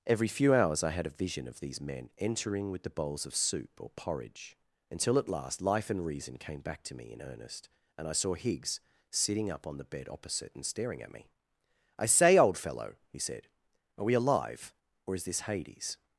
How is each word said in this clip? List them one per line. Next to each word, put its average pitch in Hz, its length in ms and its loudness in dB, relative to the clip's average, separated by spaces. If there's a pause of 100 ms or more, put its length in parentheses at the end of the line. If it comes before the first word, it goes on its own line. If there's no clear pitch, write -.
Every 113 200 4
few 135 280 6
hours 87 280 4
I 80 60 0
had 85 160 -2
a 76 100 -6
vision 80 320 -4
of 60 120 -12
these 67 200 -8
men 67 380 -8
entering 101 540 -2
with 92 100 -6
the - 80 -8
bowls 73 380 -4
of - 80 -12
soup - 440 -2
or - 160 -12
porridge, 62 600 -8 (340)
until 120 300 2
at 117 100 -2
last 71 320 -6
life 101 300 2
and 95 120 -2
reason 69 340 -6
came 73 240 -10
back 78 220 -8
to - 120 -10
me 57 180 -14
in 57 80 -14
earnest, 58 480 -14 (300)
and 80 80 -4
I 78 60 -4
saw 92 200 2
Higgs 85 460 -4 (320)
sitting 104 400 0
up 71 160 -8
on 73 100 -6
the 69 60 -8
bed 69 260 -10
opposite - 480 -8
and - 100 -10
staring 104 360 -4
at 50 100 -14
me. - 160 -18 (680)
"I 107 80 2
say, 175 320 8
old 107 200 8
fellow," 57 380 -8 (140)
he 69 100 -12
said, - 280 -6 (500)
"are 104 80 -2
we 120 80 6
alive, 113 600 2 (320)
or 95 100 0
is 90 100 -6
this 87 160 -4
Hades?" - 560 -6 (220)